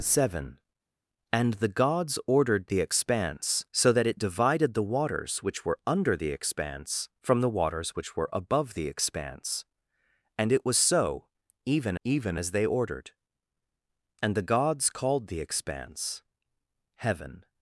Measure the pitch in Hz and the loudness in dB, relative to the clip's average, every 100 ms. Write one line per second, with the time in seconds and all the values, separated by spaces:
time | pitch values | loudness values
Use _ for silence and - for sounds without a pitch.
0 | - 147 131 87 67 - _ _ _ _ | 4 4 2 0 -8 -12 _ _ _ _
1 | _ _ _ 113 120 107 110 98 131 170 | _ _ _ 2 2 2 -2 2 2 2
2 | 160 - - 135 127 104 90 95 80 - | -2 -4 2 4 4 2 2 0 2 0
3 | - 117 85 76 - - - - 127 120 | 0 0 0 -4 -4 -4 -2 4 6 6
4 | 113 - 101 87 123 156 147 110 101 127 | 2 0 -4 2 2 4 0 0 -2 -2
5 | 147 90 - - 98 - 85 82 - 175 | -2 -4 -4 -4 -4 -4 -2 -2 0 2
6 | 156 87 78 69 - - 76 69 71 - | 2 0 -2 -4 -4 -4 -6 -8 -6 -6
7 | - _ - 123 123 104 80 80 85 - | -6 _ 0 2 2 2 0 0 -4 -6
8 | - - 80 98 92 135 135 92 73 - | -6 -4 -2 -4 -2 -2 -2 -6 -6 -4
9 | - 80 69 64 - - - _ _ _ | -4 -4 -8 -10 -8 -8 -10 _ _ _
10 | _ _ _ - 110 131 123 120 - 175 | _ _ _ -2 2 2 2 2 4 4
11 | 92 69 _ _ _ _ - 151 113 87 | 2 -2 _ _ _ _ -2 0 0 -2
12 | 117 143 107 82 87 101 110 127 120 65 | 0 0 0 -2 -2 0 0 0 -2 -6
13 | - _ _ _ _ _ _ _ _ _ | -12 _ _ _ _ _ _ _ _ _
14 | _ _ 107 104 87 117 147 147 - - | _ _ 0 0 2 2 2 0 -2 0
15 | 131 139 104 82 73 - - 69 62 - | 0 0 -2 -6 -4 -6 -6 -8 -10 -8
16 | - - _ _ _ _ _ _ _ _ | -8 -8 _ _ _ _ _ _ _ _
17 | 117 90 69 87 _ _ | -2 -2 -6 -14 _ _